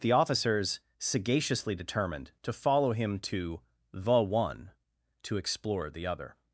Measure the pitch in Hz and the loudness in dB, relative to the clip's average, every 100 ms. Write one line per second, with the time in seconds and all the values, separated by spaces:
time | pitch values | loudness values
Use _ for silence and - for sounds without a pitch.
0 | 117 123 160 135 120 107 95 - _ _ | 6 4 4 2 2 0 0 -6 _ _
1 | - 120 101 143 143 123 - 90 90 110 | -2 -2 2 0 2 -2 -2 -6 -4 -2
2 | 92 76 67 _ - - 143 139 135 113 | -2 -4 -10 _ -8 0 2 4 4 2
3 | 110 98 - 98 87 82 _ _ _ 95 | 0 -2 -4 -4 -4 -8 _ _ _ -6
4 | 98 123 101 107 92 60 92 _ _ _ | 4 4 4 0 0 -4 -14 _ _ _
5 | _ _ - 104 - - 107 98 76 82 | _ _ -6 -4 -4 -6 -2 -2 -4 -6
6 | 87 80 69 - _ | -6 -6 -8 -16 _